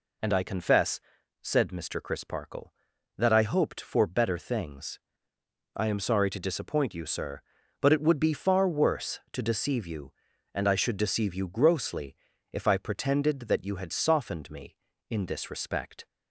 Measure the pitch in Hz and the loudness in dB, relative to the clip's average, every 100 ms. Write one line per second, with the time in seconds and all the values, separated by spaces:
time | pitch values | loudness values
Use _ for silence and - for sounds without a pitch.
0 | _ _ 107 95 95 95 - 120 85 - | _ _ 0 2 0 -4 4 4 4 -6
1 | _ _ _ _ - 127 95 90 - 82 | _ _ _ _ 0 0 0 -4 -6 -8
2 | - 80 - 78 73 - - _ _ _ | -4 -6 -4 -8 -8 -12 -12 _ _ _
3 | _ - 113 110 107 175 156 - - 123 | _ -2 4 4 4 0 0 -4 -2 2
4 | 98 92 113 85 - 120 80 69 - - | 2 2 0 -2 -2 -4 -4 -10 -14 -14
5 | _ _ _ _ _ _ _ - 110 104 | _ _ _ _ _ _ _ -2 0 0
6 | - 107 98 95 92 - - 151 131 85 | 2 2 2 0 -4 -6 -4 -2 -2 -4
7 | 76 - 76 71 _ _ _ _ 143 151 | -6 -6 -6 -8 _ _ _ _ 4 4
8 | 156 151 156 151 - 185 190 147 127 76 | 4 4 2 2 2 2 2 4 2 2
9 | - - _ - 110 113 - 131 85 78 | -6 -10 _ -4 -2 -2 -2 -2 -2 -8
10 | 71 _ _ _ _ - 101 98 - 98 | -10 _ _ _ _ 0 2 2 0 0
11 | 104 - 104 90 95 98 151 165 - 82 | 0 0 -2 -2 -4 4 4 4 -2 -6
12 | 69 _ _ _ _ - 113 98 - 101 | -8 _ _ _ _ -2 2 2 0 -4
13 | 135 143 143 143 107 104 95 92 90 - | 0 2 0 -2 0 0 0 -6 -6 -2
14 | - 160 - 85 73 76 - _ _ _ | 2 0 0 -8 -6 -12 -12 _ _ _
15 | _ 110 87 78 - 76 - 82 65 - | _ -4 -2 -4 -6 -10 -4 -4 -4 -16
16 | - _ _ | -20 _ _